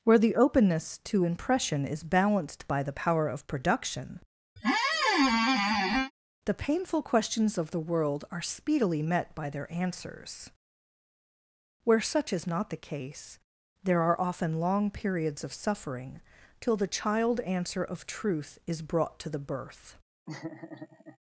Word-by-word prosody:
Where 230 0 +9
the 230 -2 +4
openness 220 - +4
to 200 -5 +2
impression 170 - 0
is 150 +4 -6
balanced 185 0 +2
by 140 -2 0
the 140 0 -5
power 160 0 +1
of 145 -1 -7
production, 155 - -2 2.3
the - - +1
painful 325 +2 -1
questions 220 -4 +1
of 160 -3 -2
the 175 - -2
world 155 -3 -1
are 175 - -7
speedily 215 - 0
met 170 +2 -1
by 150 -2 -5
their 140 +2 -8
answers; 180 +1 -6 1.3
where 225 -1 +6
such 290 -1 0
is 175 -1 -2
not 180 +3 -3
the 160 - -5
case, 145 -3 -10 0.5
there 180 -3 +4
are 170 +1 +3
often 180 -3 -1
long 200 +4 +1
periods 160 -8 -3
of - - -8
suffering 150 - -5 0.4
till 230 - +1
the 200 -3 -1
child 225 +5 +1
answer 180 -3 -2
of 180 -2 -9
truth 155 -8 -4
is 165 -1 -4
brought 160 0 -2
to 160 - -7
the 155 -1 -5
birth. 140 - -10
175 Hz, 135 wpm, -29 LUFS, 155-210 Hz, 2.3 s, Where